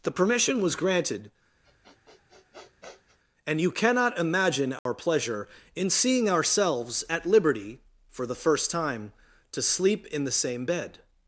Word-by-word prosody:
The - - -2
permission 235 +5 +2
was 170 -5 +1
granted, 160 - -2 2.1
and 155 +1 -1
you 180 +1 +1
cannot 245 +2 +2
imagine 165 -5 +1
our 125 -2 -6
pleasure 120 -11 -2 0.3
in 190 +1 -2
seeing 250 +2 +3
ourselves 160 - +1
at 165 +1 -3
liberty, 135 - +2 0.3
for 125 - -7
the 125 0 -7
first 155 -4 +1
time, 130 -11 -4 0.4
to - - -6
sleep 190 +3 +2
in 145 -2 -4
the 135 - -4
same 125 +1 -1
bed. 175 +5 -5
165 Hz, 135 wpm, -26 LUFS, 125-190 Hz, 2.1 s, seeing